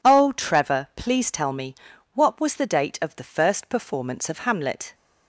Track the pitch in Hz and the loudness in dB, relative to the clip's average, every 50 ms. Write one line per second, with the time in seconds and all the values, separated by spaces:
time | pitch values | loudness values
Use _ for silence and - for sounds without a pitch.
0 | - 254 277 277 277 277 247 - - - 170 151 143 - 143 131 143 _ _ - | 8 8 8 8 6 4 0 -4 -4 2 2 2 2 2 -2 -2 -2 _ _ -8
1 | - 240 254 254 240 - - - 151 139 135 135 135 131 135 _ - - - _ | -2 0 0 0 0 -2 -4 -4 -4 -4 -4 -6 -8 -10 -12 _ -20 -20 -20 _
2 | _ _ _ 247 302 277 - - 311 294 - - 285 214 175 147 143 - - - | _ _ _ 2 2 2 2 0 -4 -4 -2 -4 -4 0 0 0 0 -2 -4 -8
3 | - 156 _ - - - - - 156 185 202 - - _ - 226 - - - 139 | -8 -8 _ -16 -20 -10 -2 0 0 2 0 -2 -6 _ -6 -6 -6 -6 -8 -6
4 | 123 123 127 - - - 160 - - 247 226 175 143 131 - - - - - _ | -6 -6 -8 -8 -8 -8 -8 -6 -4 -4 -4 -2 -2 -6 -6 -6 -12 -18 -18 _
5 | _ _ _ _ _ | _ _ _ _ _